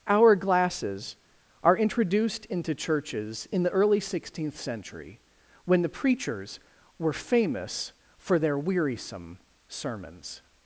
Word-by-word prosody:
Hour 215 +1 +8
glasses 180 - 0 0.5
are 175 +3 +7
introduced 220 0 +1
into 170 -3 -3
churches 135 -8 -4
in 185 -2 +1
the 180 - +2
early 205 +2 +4
sixteenth 175 -6 -6
century 110 -6 -9 0.5
when 180 0 +5
the 170 - 0
preachers 250 - -2 0.4
were 160 -2 -1
famous 235 +5 -1 0.2
for 180 -4 +1
their 155 -3 +1
wearisome 135 - -3 0.3
sermons. - - -9
180 Hz, 115 wpm, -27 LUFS, 145-205 Hz, 0.5 s, Hour